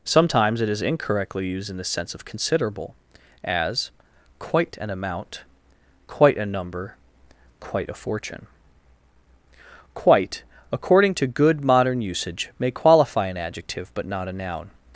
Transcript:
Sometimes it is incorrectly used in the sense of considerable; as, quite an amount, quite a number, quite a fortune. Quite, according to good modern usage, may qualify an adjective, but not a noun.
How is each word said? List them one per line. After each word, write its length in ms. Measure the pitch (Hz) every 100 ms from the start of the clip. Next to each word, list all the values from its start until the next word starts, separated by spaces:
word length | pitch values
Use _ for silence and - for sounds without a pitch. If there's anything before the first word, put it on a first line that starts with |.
Sometimes 580 | - 156 165 127 107 113
it 80 | 110
is 120 | 104
incorrectly 640 | 98 160 - 104 98 95 92
used 220 | 95 101
in 80 | 92
the 80 |
sense 300 | 90 - 87
of 100 | -
considerable; 720 | - 107 - 160 113 101 76 - _ - _ _
as, 480 | - 90 82 120 - _ _ _ _ _
quite 380 | - 160 165 -
an 80 | 107
amount, 520 | 95 95 87 - - - _ _ _ _ _ -
quite 300 | - 147 -
a 80 |
number, 500 | 104 98 90 87 98 - _ _ - - _ _
quite 300 | - 98 -
a 40 |
fortune. 540 | - - 107 - - - _ _ _ _ _ _ _ _ _ _ - - - -
Quite, 500 | - - 120 92 - - - -
according 420 | 117 - 185 202
to 120 | 180 131
good 340 | 123 151 156
modern 400 | 139 127 127 127
usage, 480 | 110 - - 85 - _
may 140 | 127
qualify 560 | - 160 165 135 - 95
an 100 | 90
adjective, 540 | 85 85 - - 90
but 140 | 104 87
not 200 | 98 92
a 60 |
noun. 380 | 92 92 82 80 - _